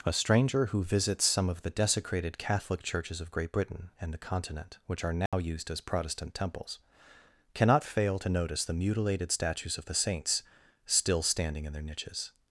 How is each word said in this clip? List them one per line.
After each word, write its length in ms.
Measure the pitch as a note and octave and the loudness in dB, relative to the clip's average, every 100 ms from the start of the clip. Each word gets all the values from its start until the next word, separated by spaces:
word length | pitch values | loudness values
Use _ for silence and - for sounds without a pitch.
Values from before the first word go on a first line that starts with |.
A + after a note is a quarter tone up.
A 100 | - | 0
stranger 540 | - - A2 C3 C3+ B2+ | 0 4 6 6 2 2
who 160 | G#2 | 0
visits 400 | F2+ G2+ G2+ F#2+ | 2 2 2 2
some 240 | - - F#2 | 2 2 2
of 140 | E2+ | 0
the 80 | E2+ | -4
desecrated 720 | - G#2 - - F2+ E2 - | 0 2 2 0 -2 -2 -6
Catholic 420 | - G2+ - F2+ | 0 0 0 -4
churches 400 | - F2 - E2 | -2 -4 -4 -8
of 80 | E2 | -4
Great 220 | - E2 | -4 0
Britain 400 | G2+ F#2+ E2+ F2 _ | 0 -2 -6 -12 _
and 100 | E2 | -6
the 60 | D#2+ | -6
Continent 640 | - F#2 - D2+ - - - | -2 -2 -2 -8 -10 -16 -6
which 160 | F2 | -2
are 100 | E2+ | 0
now 240 | E2+ F#2+ F#2 | 0 2 0
used 320 | E2 D#2+ - | -2 -4 -6
as 100 | D#2+ | -8
Protestant 540 | - F#2 D#2+ - D#2+ | -2 -2 -2 -6 -8
temples 460 | - F#2+ - - - _ _ - - - _ _ | -4 -4 -4 -12 -14 _ _ -20 -20 -20 _ _
cannot 300 | - A2+ C#3+ | 4 6 6
fail 340 | - - G#2 F#2+ | 4 2 2 2
to 120 | F#2+ | 2
notice 360 | F2 E2+ D2 | 2 2 -2
the 80 | - | -2
mutilated 580 | E2+ F#2+ G#2+ G#2 F#2+ F2 | 0 0 2 0 0 0
statues 460 | - E2+ D#2+ - - | 0 0 -2 -4 -6
of 80 | |
the 80 | - | -2
Saints 480 | F2+ - E2+ - - - - - _ - | 0 0 0 0 -2 -4 -20 -20 _ 0
still 340 | - - F2 | 2 4 2
standing 440 | - - E2 D2+ | 2 0 0 -2
in 80 | D2+ | -6
their 100 | D2+ | -6
niches. 480 | D2+ D2+ - - - _ _ | -8 -8 -8 -8 -10 _ _